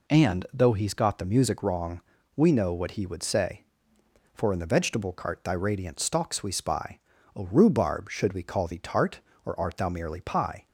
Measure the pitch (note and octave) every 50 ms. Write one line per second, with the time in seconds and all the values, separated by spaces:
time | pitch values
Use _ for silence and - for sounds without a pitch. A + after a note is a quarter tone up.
0 | _ _ C#3+ D#3 D#3 G#2+ F#2 F#2 F#2 - - B2+ B2+ B2 A2+ G2 G#2 G2+ - -
1 | A#2 G#2 G2 - F#2 F2+ G#2+ C3 C3 G#2 G2 - - G2+ F2+ F2 E2+ E2+ F2 F2
2 | _ _ _ _ _ _ _ - D3+ F3 D3+ A#2 G2 F2 F2 F2 F2 E2 - -
3 | G2 F2+ F#2 E2 - - - A2 F#2 - - - _ _ _ _ _ _ _ _
4 | _ _ _ _ _ _ _ - - G#2 F#2+ F2 F2 D#2+ A#2+ - F3+ - - A#2
5 | G2 F#2 F2 - - F2 E2+ _ _ F2 F#2 E2+ F#2 G#2 G#2 F#2+ F#2 E2+ D2 -
6 | - - - E3 E3 - - - - G2 F2 - - E2 D#2 C#2 - - - _
7 | _ _ _ _ _ _ _ - F#2+ F2 G2 D3 A3 A3+ C#3 A2+ F#2 D2 D#2 D#2+
8 | G2+ - - - - G2+ F#2 F#2+ E2 - - G2+ F2+ E2 F2 F2 - - - G#2+
9 | D3 G3 - - _ _ _ _ _ - - - F#2 E2+ - - - F2+ F2+ E2+
10 | E2 D#2 D#2 E2 - - - F3+ B2 D#2+ - - _ _